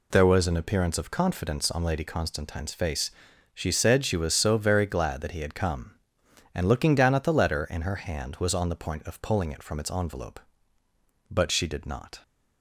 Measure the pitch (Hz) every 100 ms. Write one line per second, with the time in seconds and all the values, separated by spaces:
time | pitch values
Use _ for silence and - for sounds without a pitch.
0 | _ 98 92 92 87 82 - 98 87 -
1 | - - 180 - 80 73 - 85 85 78
2 | - 82 80 - 73 82 73 - 85 71
3 | - - - _ _ - 92 87 110 135
4 | 135 90 80 - 107 110 104 104 101 92
5 | 80 65 69 82 76 - 90 69 - _
6 | _ _ _ - _ 90 90 127 160 139
7 | 131 135 170 151 87 73 76 85 85 98
8 | - 73 65 78 90 92 87 82 - 78
9 | - - - 107 82 69 - 76 73 90
10 | 85 67 60 - _ _ _ _ _ _
11 | _ _ _ 98 87 - 80 73 71 69
12 | - - _ _ _ _